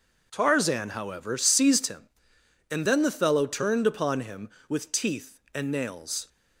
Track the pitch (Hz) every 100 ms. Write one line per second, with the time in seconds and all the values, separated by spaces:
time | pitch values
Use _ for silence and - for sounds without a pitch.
0 | _ _ _ - 262 302 165 123 104 110
1 | 101 90 98 131 - - 269 262 - 85
2 | _ _ _ _ _ _ _ 156 160 277
3 | 302 - 165 151 139 - 196 226 214 -
4 | 147 135 110 98 104 - _ 151 - -
5 | 220 131 - - _ 143 139 143 120 87
6 | 80 - - _ _ _